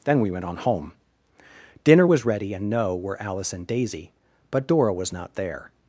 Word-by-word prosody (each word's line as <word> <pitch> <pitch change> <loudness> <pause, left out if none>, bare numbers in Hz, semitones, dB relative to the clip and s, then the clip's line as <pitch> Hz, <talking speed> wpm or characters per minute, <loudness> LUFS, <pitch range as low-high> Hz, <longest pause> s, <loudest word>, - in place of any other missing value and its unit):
Then 145 -1 +3
we 105 -5 0
went 90 +1 -7
on 85 -1 -8
home. - - -2 0.9
Dinner 165 +4 +9
was 160 -9 +4
ready 105 -2 -2
and 100 +2 -5
no 110 -5 0
were 95 +2 -7
Alice 95 -2 -5
and 90 -2 -11
Daisy, 110 -9 -4 0.4
but 135 0 -1
Dora 150 - +4
was 90 0 -4
not 90 0 -12
there. - - -7
100 Hz, 195 wpm, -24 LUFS, 90-125 Hz, 0.9 s, Dinner